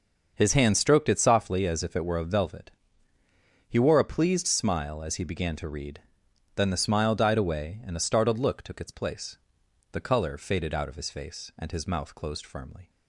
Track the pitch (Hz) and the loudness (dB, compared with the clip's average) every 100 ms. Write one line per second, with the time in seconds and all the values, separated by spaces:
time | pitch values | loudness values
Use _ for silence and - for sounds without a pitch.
0 | _ _ _ - 104 143 117 98 - 147 | _ _ _ 2 4 6 6 4 6 4
1 | 135 101 127 117 - 92 95 82 87 90 | 4 2 4 4 2 -2 0 -2 -2 -4
2 | 85 85 82 101 87 - - _ _ _ | -2 -2 0 0 0 -6 -18 _ _ _
3 | _ _ _ _ _ _ _ 117 131 151 | _ _ _ _ _ _ _ 2 6 6
4 | - - 170 185 - - 107 85 73 78 | 4 2 2 2 0 -2 0 -2 -4 -8
5 | 80 - 82 85 90 78 78 73 73 71 | -8 -6 -6 -4 -4 -4 -6 -6 -8 -12
6 | _ _ _ _ _ - 98 90 - 107 | _ _ _ _ _ 0 0 0 0 2
7 | 110 110 110 110 92 76 76 104 95 85 | 2 2 2 2 0 -2 -6 -10 -8 -6
8 | - 117 110 110 131 - - - - - | 0 2 2 2 -2 -4 -12 -12 -12 -6
9 | - - - - _ _ _ _ _ - | -6 -6 -14 -16 _ _ _ _ _ -10
10 | - 127 82 69 - 95 80 76 69 69 | -2 0 0 -6 -2 -2 0 -4 -4 -8
11 | - - 71 - - - 80 85 76 85 | -10 -10 -12 -14 -18 -12 -8 -6 -4 -4
12 | 71 - 78 73 - - 65 78 90 _ | -6 -8 -8 -8 -10 -12 -12 -16 -20 _